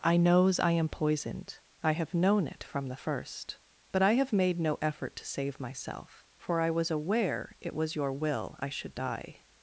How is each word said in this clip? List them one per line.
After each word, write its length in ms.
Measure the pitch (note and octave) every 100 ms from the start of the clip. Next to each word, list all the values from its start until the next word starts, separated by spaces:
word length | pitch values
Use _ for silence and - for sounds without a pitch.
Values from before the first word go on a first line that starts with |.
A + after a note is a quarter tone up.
I 140 | E3+ F3
knows 420 | F3 F3+ F#3+ F3+
I 120 | E3+
am 180 | E3+ D#3+
poisoned: 680 | - D3+ D3+ - - - - _ _
I 80 | D#3+
have 240 | D#3 D#3+
known 320 | F3 F#3 G#3 D#3+
it 160 | -
from 240 | - C#3 C3+
the 100 | D#3
first. 640 | - C#3 C#3 - - - _ _ _
But 120 | F#3
I 120 | G3
have 180 | A#3+ C4+
made 260 | G3 F#3 E3+
no 180 | D#3+ -
effort 360 | D#3 - C3+ -
to 80 |
save 340 | - - C#3 C3+
myself, 680 | B2+ B2 - - - - _ _
for 240 | - E3
I 100 | E3
was 200 | E3 E3
aware 680 | D#3 D#3 A3+ F#3 A2+ - -
it 140 | -
was 200 | D#3+ D#3+
your 180 | D#3 C#3
will 420 | C3+ D#3 B2 G2 -
I 100 | C#3
should 260 | - -
die." 460 | - C3 A#2 - - _ _